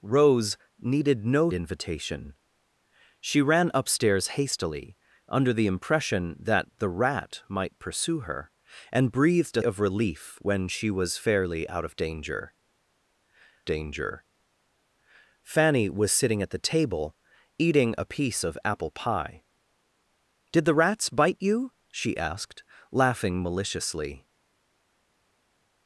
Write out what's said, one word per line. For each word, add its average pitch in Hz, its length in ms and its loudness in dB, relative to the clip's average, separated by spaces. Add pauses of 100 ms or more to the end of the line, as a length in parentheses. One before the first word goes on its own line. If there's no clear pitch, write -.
Rose 120 560 4 (220)
needed 135 460 0
no 147 280 2
invitation. 80 800 -6 (880)
She - 220 0
ran 160 320 4
upstairs 101 540 2
hastily, 85 720 -4 (300)
under 123 260 2
the 110 120 4
impression 92 760 0
that 98 280 0 (100)
the 101 120 -2
rat 113 580 -2
might 95 320 -4
pursue 160 420 -4
her, 73 300 -10 (400)
and 127 200 2
breathed 156 460 2
a 107 60 0
of 104 220 -2
relief 101 640 -2
when 95 260 0
she 110 220 -2
was 92 260 0
fairly 90 520 0
out 85 160 -6
of - 120 -10
danger 80 560 -6 (1120)
danger. 76 580 -6 (1200)
Fanny 147 460 4
was 98 220 2
sitting 110 320 2
at 92 80 -4
the - 80 -6
table, 92 560 -2 (440)
eating 143 380 4
a 98 100 -4
piece - 360 -2
of 82 220 -4
apple 101 260 -2
pie. - 540 -4 (1040)
"Did 160 140 4
the 160 100 4
rats 170 340 2
bite 151 320 2
you?" 233 320 0 (160)
she - 280 -4
asked, - 480 -6 (260)
laughing 113 520 0
maliciously. 85 840 -6 (1600)